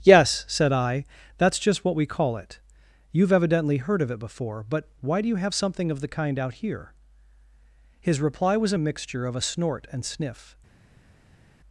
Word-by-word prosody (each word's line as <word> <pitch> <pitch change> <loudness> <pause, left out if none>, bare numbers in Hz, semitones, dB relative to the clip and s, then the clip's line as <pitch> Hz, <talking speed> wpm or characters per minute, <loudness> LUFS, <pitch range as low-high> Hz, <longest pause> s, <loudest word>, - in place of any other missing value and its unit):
"Yes," 180 -8 +9
said 150 -4 +2
I; 130 +1 0 0.3
"that's 180 +1 +4
just 205 -5 +2
what 180 -1 +1
we 150 -2 +1
call 135 -9 -1
it. 100 - -15 0.5
You've 195 +4 +4
evidently 165 -5 +4
heard 200 +10 -1
of 135 -5 -1
it 120 - -6
before 110 -1 -9
but 155 +1 -3
why 160 +9 0
do 230 - -2
you 225 - +1
have 195 0 -2
something 185 -3 -1
of 140 -3 -4
the 150 - -5
kind 150 -4 -3
out 130 -2 -4
here?" 210 -3 -8 1.1
His 165 -5 +1
reply 185 +7 +1
was 215 -2 +1
a 200 - +1
mixture 150 -5 -4
of 125 0 -5
a - - -3
snort 165 -3 -2
and 125 -3 -7
sniff. 145 -8 -8
155 Hz, 185 wpm, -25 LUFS, 130-185 Hz, 1.1 s, Yes